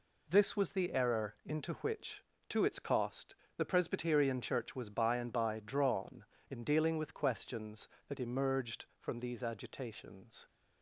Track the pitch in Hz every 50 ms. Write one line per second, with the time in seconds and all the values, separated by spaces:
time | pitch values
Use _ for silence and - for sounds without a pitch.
0 | _ _ _ _ _ - 156 202 202 - - 208 196 - - 196 180 170 - 131
1 | 127 123 117 110 107 104 - _ _ - 160 156 131 - - - - 135 113 -
2 | - - - - _ _ _ _ _ _ - 220 185 147 - - - - 131 113
3 | 101 107 - - - - - _ _ _ _ - 156 - - 180 170 - - -
4 | - 165 156 147 143 135 131 127 - - 143 120 - - - 131 120 107 104 120
5 | 113 113 120 123 120 120 - 120 113 110 107 110 104 104 123 143 143 131 113 98
6 | - - - - 107 _ _ _ _ _ 127 117 117 147 147 156 156 160 165 156
7 | 151 - - - - 135 117 - - - 131 110 107 107 107 - - - - -
8 | _ _ 139 - 127 117 123 135 139 135 135 135 123 110 - - - _ _ _
9 | - - 123 120 120 123 123 107 120 117 113 110 - - - - 131 117 107 -
10 | - 117 98 98 95 113 - - - _ _ _ _ _ _ _